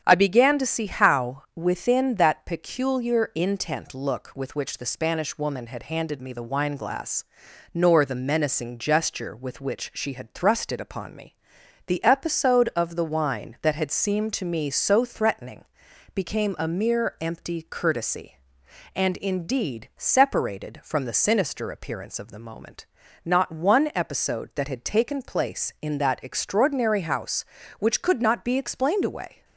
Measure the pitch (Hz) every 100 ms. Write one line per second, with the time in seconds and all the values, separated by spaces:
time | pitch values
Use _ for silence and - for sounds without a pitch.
0 | - 180 196 214 269 294 262 - 214 -
1 | 196 143 123 139 _ - 175 180 - 247
2 | 269 196 160 - - 165 - - 262 262
3 | 240 233 220 - 185 196 - 127 82 131
4 | 139 120 - - 131 147 135 - - -
5 | 160 160 156 - 147 139 117 120 - 160
6 | 160 139 131 120 117 139 147 139 104 107
7 | - - - _ - - - 170 175 165
8 | 135 127 131 156 147 - 120 120 - 156
9 | 160 - 104 117 127 - 135 113 - -
10 | 147 123 113 - 190 226 - 120 104 117
11 | 104 98 - _ _ _ - _ - 180
12 | - 277 320 - 254 247 240 - 170 170
13 | 160 156 147 113 110 117 156 147 147 -
14 | - 208 220 - 180 170 147 - - 208
15 | 247 - 220 - 123 101 _ _ - -
16 | - - 180 214 208 185 160 175 226 233
17 | 233 _ 165 170 - 170 - - 170 127
18 | - - - _ _ _ _ - - -
19 | 190 180 196 185 170 262 170 117 - _
20 | - 254 277 165 123 98 - - - 151
21 | 127 - - 226 160 - 110 82 - 104
22 | 90 - 110 104 117 120 - - - _
23 | _ _ 165 180 - 160 175 240 302 185
24 | 170 - - 117 - - 139 123 - 208
25 | - 277 - 180 123 - - _ 151 143
26 | 139 123 131 - - 196 277 269 226 208
27 | 160 131 98 - - - - - 220 -
28 | - 262 226 233 - 254 - - 269 403
29 | 226 85 53 - _